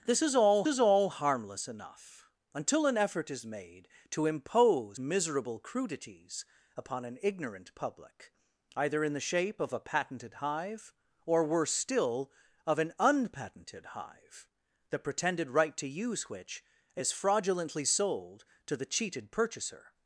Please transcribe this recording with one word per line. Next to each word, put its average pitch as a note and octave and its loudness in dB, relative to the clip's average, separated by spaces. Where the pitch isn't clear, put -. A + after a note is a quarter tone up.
This A#3+ 2
is C#4+ 0
all G#3 8
is C4+ 2
all G3+ 8
harmless A#2+ 0
enough, - -16
until C#4+ 0
an C4 2
effort G3 0
is A#2+ -8
made F#2 -14
to D#3 0
impose D#3 2
miserable C#3 -2
crudities A#2+ -10
upon B2+ -6
an B2 -10
ignorant C#3+ -4
public, - -10
either D3 2
in D3+ 0
the C#3+ -4
shape F3+ -2
of C3 -2
a A2 -4
patented B2+ -4
hive, E3+ -6
or E3 4
worse D#3 2
still, C#3 0
of D#3 2
an D#3+ -2
UNPATENTED F#3+ 0
hive, - -14
the C#3+ -4
pretended E3 -2
RIGHT D#3 2
to C#3+ -6
use G3 -6
which, - -12
is - -2
FRAUDULENTLY F3+ 0
sold G#2+ -2
to D3+ -4
the C3 -6
cheated - -6
purchaser! - -4